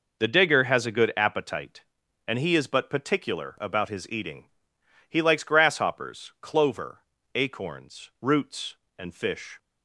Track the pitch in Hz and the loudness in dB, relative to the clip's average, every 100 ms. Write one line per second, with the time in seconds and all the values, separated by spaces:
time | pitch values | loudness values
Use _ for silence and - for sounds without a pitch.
0 | _ _ 110 170 185 143 123 127 117 107 | _ _ 2 4 6 4 4 2 2 2
1 | 110 - 107 101 - 80 69 - _ _ | 2 2 0 -2 -6 -8 -10 -20 _ _
2 | _ _ - 120 165 165 131 135 - 143 | _ _ -6 -4 2 0 2 -2 -2 -6
3 | - 196 - 87 69 - 104 104 101 98 | -2 -2 -2 -6 -6 -10 -4 -2 -2 -6
4 | - 113 87 73 _ _ _ _ _ _ | -8 -10 -10 -14 _ _ _ _ _ _
5 | _ 160 160 156 - 156 156 - 95 - | _ 0 2 2 4 4 4 2 -4 -4
6 | 67 55 - _ - 156 147 113 67 - | -14 -14 -20 _ -2 2 2 0 -12 -14
7 | _ _ _ 117 135 - 92 69 64 - | _ _ _ -4 -4 -4 -10 -10 -16 -20
8 | - _ 123 147 - - - - _ - | -20 _ 0 0 0 -12 -12 -14 _ -14
9 | 90 - 107 80 - - _ _ | -12 -4 -4 -4 -10 -20 _ _